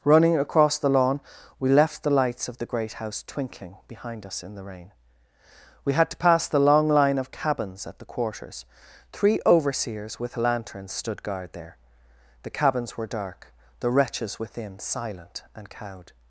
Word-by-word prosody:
Running 160 Hz, +3 st, +7 dB
across 150 Hz, +1 st, +3 dB
the 145 Hz, -2 st, +1 dB
lawn, 135 Hz, +1 st, +3 dB, 0.4 s
we 130 Hz, -, 0 dB
left 150 Hz, +3 st, +4 dB
the 150 Hz, -, 0 dB
lights 130 Hz, -3 st, +1 dB
of 125 Hz, -1 st, -10 dB
the 120 Hz, -, -5 dB
great 115 Hz, -2 st, -4 dB
house 110 Hz, -2 st, -7 dB
twinkling 100 Hz, -10 st, -9 dB
behind 115 Hz, -2 st, -11 dB
us 95 Hz, -, -6 dB
in 95 Hz, +4 st, -13 dB
the 100 Hz, -, -12 dB
rain. 95 Hz, 0 st, -14 dB, 0.9 s
We 140 Hz, -, +1 dB
had 165 Hz, +3 st, +4 dB
to -, -, -9 dB
pass 170 Hz, -2 st, +4 dB
the 145 Hz, -, +2 dB
long 150 Hz, +2 st, +6 dB
line 140 Hz, -2 st, +4 dB
of 130 Hz, 0 st, -5 dB
cabins 110 Hz, -11 st, -4 dB
at -, -, -13 dB
the -, -, -15 dB
quarters. -, -, -6 dB, 0.5 s
Three 205 Hz, +2 st, +2 dB
overseers 125 Hz, -9 st, +2 dB
with 120 Hz, 0 st, -7 dB
lanterns 115 Hz, -5 st, -2 dB
stood 110 Hz, +1 st, -5 dB
guard 95 Hz, -5 st, -7 dB
there; 85 Hz, -1 st, -13 dB, 0.6 s
the -, -, -9 dB
cabins 130 Hz, -5 st, 0 dB
were 115 Hz, -, -4 dB
dark, 100 Hz, -4 st, -9 dB, 0.3 s
the 120 Hz, -, -1 dB
wretches 125 Hz, -5 st, 0 dB
within 110 Hz, -3 st, -9 dB
silent 105 Hz, -9 st, -6 dB
and 105 Hz, -2 st, -15 dB
cowed. 95 Hz, -5 st, -14 dB
120 Hz, 175 wpm, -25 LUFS, 105-140 Hz, 0.9 s, Running